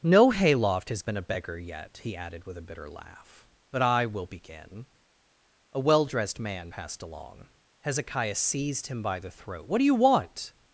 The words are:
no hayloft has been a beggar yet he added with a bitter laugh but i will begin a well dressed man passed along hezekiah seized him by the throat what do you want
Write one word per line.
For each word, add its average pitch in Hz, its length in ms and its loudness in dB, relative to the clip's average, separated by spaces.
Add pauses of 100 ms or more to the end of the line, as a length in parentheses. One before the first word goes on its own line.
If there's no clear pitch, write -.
no 202 280 8
hayloft 131 580 4
has 110 140 -6
been 104 140 -4
a 98 40 -4
beggar 87 380 -6
yet 85 440 -14
he 107 120 -6
added 85 300 -12
with 90 120 -10
a 85 40 -12
bitter 82 280 -14
laugh - 580 -18 (220)
but 127 140 0
i 120 240 2
will 104 180 -6
begin 87 640 -16 (880)
a 139 60 -4
well 151 260 6
dressed 113 340 -4
man 95 320 -8
passed 85 320 -12
along 78 480 -16 (320)
hezekiah 127 540 -4
seized 143 520 -4
him 120 140 -6
by 95 180 -2
the 90 100 -12
throat 85 380 -14
what 202 120 0
do 277 40 4
you 277 120 6
want 240 580 2 (200)